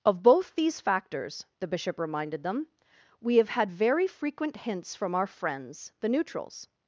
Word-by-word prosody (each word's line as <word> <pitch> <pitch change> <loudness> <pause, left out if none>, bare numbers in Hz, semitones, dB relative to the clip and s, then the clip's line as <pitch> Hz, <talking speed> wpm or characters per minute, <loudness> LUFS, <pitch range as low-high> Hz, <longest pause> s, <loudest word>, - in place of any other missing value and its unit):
"Of 195 -4 +4
both 335 +10 +8
these 325 -1 +1
factors," 190 -1 -2
the 185 - -4
Bishop 180 0 -4
reminded 155 -1 -4
them, 245 - -3 0.6
"we 240 +1 +1
have 230 -2 +7
had 220 -5 +1
very 240 - +3
frequent 305 -3 -5
hints 195 -7 -6
from 195 -3 -3
our 185 +2 +2
friends, 135 -5 -7
the 215 - -1
neutrals. 320 - -3
210 Hz, 165 wpm, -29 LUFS, 180-275 Hz, 0.6 s, both